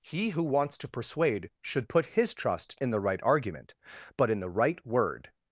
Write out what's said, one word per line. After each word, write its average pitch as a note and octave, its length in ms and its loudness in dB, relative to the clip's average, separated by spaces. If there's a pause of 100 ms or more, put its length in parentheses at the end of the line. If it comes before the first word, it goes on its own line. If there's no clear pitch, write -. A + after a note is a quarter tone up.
He G3+ 280 -4
who E3 120 0
wants C#3+ 360 0
to - 80 -8
persuade A#2 640 -2 (100)
should - 300 -4
put E3 160 4
his - 280 0
trust - 460 -4
in B2+ 100 0
the G#2+ 120 2
right G2 200 0
argument, G#2+ 520 0 (420)
but A#2+ 140 4
in G#2+ 100 2
the F#2 100 -4
right A#2+ 360 0
word. G2+ 460 0 (200)